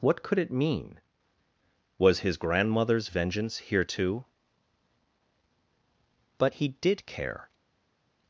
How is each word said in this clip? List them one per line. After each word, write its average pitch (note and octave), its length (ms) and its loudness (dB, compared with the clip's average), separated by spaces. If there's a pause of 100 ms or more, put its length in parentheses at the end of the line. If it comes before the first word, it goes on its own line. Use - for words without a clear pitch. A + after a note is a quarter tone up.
What C3+ 220 0
could G3 160 0
it E3+ 120 -2
mean? B2 480 -2 (960)
Was F#2 220 6
his F#2 160 -2
grandmother's A2 720 0
vengeance F#2 520 -2
here F#2+ 260 0
too? G2 420 -2 (2250)
But C3+ 160 2
he C#3 300 -4
did G3 240 0
care. - 420 -8 (800)